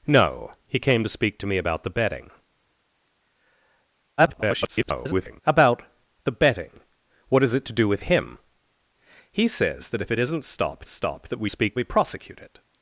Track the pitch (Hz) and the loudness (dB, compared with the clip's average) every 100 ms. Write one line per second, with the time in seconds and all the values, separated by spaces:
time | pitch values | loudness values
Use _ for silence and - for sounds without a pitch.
0 | - 143 82 62 55 - _ - - 120 | 4 4 4 0 -14 -18 _ -2 0 0
1 | 110 - 107 - 101 95 85 80 - 117 | 0 -2 -4 -4 -4 -2 -2 -4 -6 -4
2 | 107 69 - - _ _ _ _ _ _ | -4 -4 -14 -20 _ _ _ _ _ _
3 | _ _ _ _ _ _ _ _ _ _ | _ _ _ _ _ _ _ _ _ _
4 | _ - 156 - 107 95 - - - 65 | _ 2 2 2 -2 -2 -2 -4 -4 -6
5 | - 92 - - - 151 131 120 - _ | -2 -2 -4 -4 0 4 4 2 -8 _
6 | _ _ - 120 151 101 80 - _ _ | _ _ -6 2 2 2 -10 -16 _ _
7 | _ _ _ 131 127 131 - 113 104 101 | _ _ _ 4 4 0 -2 0 2 2
8 | - 175 58 - _ _ _ _ _ _ | 2 0 0 -16 _ _ _ _ _ _
9 | _ - _ - 226 - 87 69 - 113 | _ -20 _ -2 -2 0 -2 -2 -8 -8
10 | - 113 123 160 - - 78 - - - | -4 -2 -2 -4 -8 -4 -6 -6 -16 -6
11 | 82 73 - - 107 - 107 127 117 - | -6 -6 -10 -6 -4 -2 -2 -2 -2 0
12 | - - - - - _ _ _ | 0 -6 -14 -20 -20 _ _ _